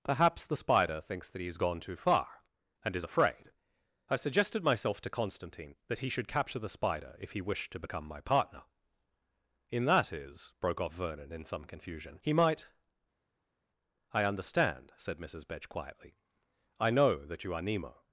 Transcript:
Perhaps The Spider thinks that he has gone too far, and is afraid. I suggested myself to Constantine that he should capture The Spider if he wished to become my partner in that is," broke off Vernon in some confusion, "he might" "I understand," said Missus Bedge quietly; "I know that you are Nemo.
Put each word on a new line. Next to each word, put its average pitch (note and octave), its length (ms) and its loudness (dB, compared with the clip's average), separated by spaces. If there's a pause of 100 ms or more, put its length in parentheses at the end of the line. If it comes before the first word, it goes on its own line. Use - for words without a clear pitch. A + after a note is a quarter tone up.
Perhaps D#3 440 4
The D3 100 -2
Spider F2 460 4
thinks F#2 260 -8
that F#2 140 -8
he F2 60 -2
has E2 100 -6
gone F2 220 2
too F2+ 160 -8
far, - 460 2 (420)
and F#2 120 -2
is F2 80 -2
afraid. - 480 2 (600)
I C3+ 60 2
suggested E3+ 480 0
myself A#2 380 2
to - 80 -6
Constantine E2+ 640 -4 (140)
that A#2 120 -2
he B2+ 100 -4
should A#2 180 -2
capture C3+ 320 0
The G#2+ 100 -4
Spider D#2+ 500 -2
if - 120 -10
he G2+ 100 -4
wished F#2+ 300 -2
to F2+ 80 -8
become D#2+ 280 -6
my D2+ 140 -8
partner - 420 2 (1040)
in A#2+ 140 0
that D3+ 300 4
is," C#2+ 480 -10
broke F2 180 2
off E2 140 0
Vernon D#2+ 400 -4
in D#2+ 100 -8
some D#2+ 220 -8
confusion, E2 560 -12
"he D3+ 100 0
might" D#3+ 380 2 (1400)
"I G#2+ 120 4
understand," G2 760 0
said E2 200 -6
Missus D#2+ 280 -10
Bedge - 240 -10
quietly; C#2+ 460 -10 (640)
"I A2+ 120 4
know A#2 340 4
that D#2+ 200 -8
you F2+ 100 -4
are E2 80 -4
Nemo. F#2 400 -4 (100)